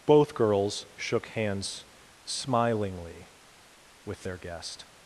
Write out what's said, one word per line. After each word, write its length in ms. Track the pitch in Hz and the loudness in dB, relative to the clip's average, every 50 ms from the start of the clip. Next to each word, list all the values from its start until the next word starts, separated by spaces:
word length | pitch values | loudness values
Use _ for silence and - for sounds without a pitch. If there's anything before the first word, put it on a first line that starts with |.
| - | 6
Both 280 | - 151 151 147 - - | 8 8 8 8 6 2
girls 540 | - 117 107 104 98 101 104 - - - - - | 2 4 4 4 4 2 0 -4 -6 -12 -14 -14
shook 320 | - - - 120 110 - | -10 -4 -2 -2 -2 -2
hands 580 | - - 113 110 104 98 98 92 - - - - - - - - - - - - | -4 -4 -2 -2 -2 -2 -4 -6 -8 -10 -12 -16 -18 -20 -20 -20 -20 -20 -18 -12
smilingly 1040 | - - - - 135 127 117 117 117 117 107 104 98 92 90 85 82 82 82 - - - - - - - - - - - - - - - - - | -10 -8 -8 -4 0 2 2 2 2 2 0 -2 -4 -6 -8 -12 -12 -14 -16 -18 -20 -20 -20 -20 -20 -20 -20 -20 -20 -20 -20 -20 -20 -20 -16 -12
with 200 | 107 98 - - | -12 -12 -8 -8
their 140 | 98 92 | -10 -10
guest. 500 | 90 - 90 85 82 - - - - - - - - - | -10 -12 -12 -12 -12 -12 -12 -14 -14 -18 -20 -20 -20 -20